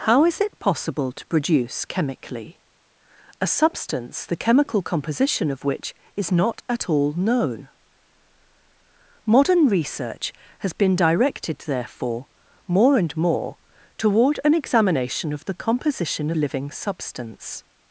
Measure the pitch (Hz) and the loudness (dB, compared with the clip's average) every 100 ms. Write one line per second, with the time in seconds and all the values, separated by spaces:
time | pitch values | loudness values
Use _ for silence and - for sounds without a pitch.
0 | - 254 330 - 392 _ 208 165 - 143 | 4 4 4 2 -4 _ -2 0 -2 -2
1 | 131 - - 165 139 147 120 - - - | -4 -6 -2 0 4 2 2 -6 -6 -2
2 | 143 131 - 120 117 - _ _ _ _ | -2 -4 -10 -10 -10 -18 _ _ _ _
3 | _ - - _ 190 - 320 - - 135 | _ -20 -20 _ -4 2 0 0 -6 -6
4 | 120 - - 170 - 247 285 208 - 151 | -6 -12 -8 -4 2 2 2 -2 -2 -4
5 | 156 143 277 - 151 135 139 135 - - | -4 -2 0 0 -2 -2 -4 -4 -8 -14
6 | _ - 190 175 208 - - 240 - 147 | _ -6 0 2 2 -2 -6 -6 0 0
7 | 143 156 196 247 160 113 - _ _ _ | 0 0 0 0 -2 -4 -12 _ _ _
8 | _ _ _ _ _ _ _ _ _ _ | _ _ _ _ _ _ _ _ _ _
9 | _ _ - 233 285 359 285 190 147 - | _ _ 4 4 6 4 4 4 0 -4
10 | 120 - - - - _ 190 - 190 185 | -6 -6 -10 -12 -20 _ -8 0 2 4
11 | 165 175 254 - - 147 - 131 117 - | 2 4 0 -2 -8 -8 -4 -4 -4 -6
12 | 123 117 - _ _ _ - 180 254 277 | -4 -4 -8 _ _ _ -2 4 6 4
13 | 170 160 175 123 101 - _ _ _ - | 0 0 0 0 -4 -10 _ _ _ -2
14 | 220 202 262 302 302 320 - 233 202 147 | 2 4 2 2 2 2 2 2 4 2
15 | 123 - 156 147 - 180 - 247 311 - | -2 -4 -4 -4 -6 -4 -2 0 -2 -2
16 | 165 - 147 165 147 135 143 - - 190 | -6 -4 -2 0 -2 -2 -6 -6 -8 -8
17 | - - 117 - - - _ _ _ | -10 -10 -10 -12 -14 -16 _ _ _